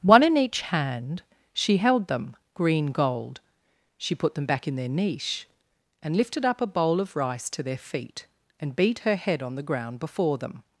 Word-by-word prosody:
One 220 +8 +11
in 320 0 +6
each 265 -4 +2
hand, 140 0 -3 0.3
she 205 -2 +4
held 240 0 +4
them, - - -4 0.2
green 160 -4 +2
gold. 130 -5 -1 0.6
She - - -2
put - - -1
them 145 -1 -4
back 140 -1 0
in 145 - -2
their 130 -1 -4
niche, 175 +5 -2 0.5
and 155 +3 -2
lifted 245 +5 0
up 250 -1 +2
a 245 - 0
bowl 170 -2 +2
of 195 -2 -4
rice 125 -4 -2
to - - -4
their 130 -2 -5
feet, - - -8 0.3
and 145 -4 -6
beat 210 +6 +3
her 215 -2 +2
head 175 -6 -1
on 125 0 -7
the 140 - -6
ground 125 -5 -4
before 160 -3 -1
them. - - -10
160 Hz, 195 wpm, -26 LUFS, 135-200 Hz, 0.6 s, One